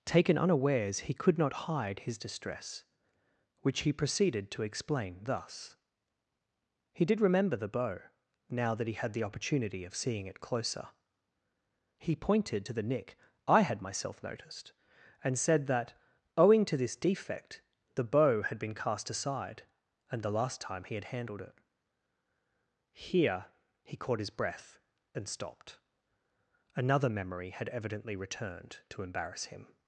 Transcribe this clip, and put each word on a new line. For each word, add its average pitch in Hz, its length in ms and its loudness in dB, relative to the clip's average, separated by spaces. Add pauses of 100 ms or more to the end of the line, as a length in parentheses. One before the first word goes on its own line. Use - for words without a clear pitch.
Taken 175 320 6
unawares, 135 600 2
he - 140 -4
could 160 240 4
not 151 160 2
hide 113 460 -4
his 120 180 -6
distress, - 680 -10 (760)
which 135 200 0
he 147 120 2
proceeded 135 580 0
to - 120 -4
explain 107 580 -4
thus: - 560 -8 (1120)
He 175 140 2
did 214 160 2
remember 185 340 6
the 101 140 -4
bow, 113 300 -2 (500)
now 120 260 0
that 113 120 -2
he 113 60 -2
had 107 200 -4
the 113 100 0
opportunity 101 600 -2
of - 100 -14
seeing 107 300 -4
it - 160 -12
closer. - 480 -4 (1080)
He 160 180 -2
pointed 196 500 0
to - 80 -8
the 110 100 -2
nick 117 340 -4 (300)
I 180 140 8
had 120 200 0
myself 98 420 -8
noticed - 500 -12 (500)
and 131 140 0
said 151 300 4
that 120 280 0 (420)
owing 202 280 10
to 156 120 0
this 123 180 0
defect - 680 -2 (340)
the 127 100 0
bow 135 380 6
had 110 140 -4
been 107 180 -6
cast - 340 -4
aside, 110 540 -6 (480)
and 117 120 -4
the 104 80 0
last 117 300 0
time 92 240 -8
he 113 100 -8
had 101 100 -6
handled 113 360 -6
it - 120 -14 (1400)
Here 107 540 0 (360)
he - 140 -12
caught 113 240 0
his 101 80 -4
breath - 500 -6 (340)
and 101 140 -8
stopped. - 520 -12 (1000)
Another 135 320 2
memory 92 400 -4
had - 200 -8
evidently 107 460 -6
returned 95 640 -10 (120)
to - 120 -10
embarrass 90 420 -6
him." - 240 -16 (180)